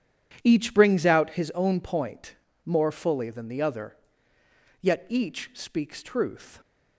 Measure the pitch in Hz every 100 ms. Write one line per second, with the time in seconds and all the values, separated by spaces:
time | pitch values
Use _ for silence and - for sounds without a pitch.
0 | _ _ _ - 240 233 226 202 208 190
1 | 170 160 151 - 156 - 190 180 - 170
2 | 123 - - _ _ _ - 165 156 147
3 | 175 139 117 117 113 127 151 123 107 _
4 | _ _ _ _ _ _ _ _ 180 170
5 | - 240 185 - - - - 165 147 -
6 | - 254 151 - - - _ _ _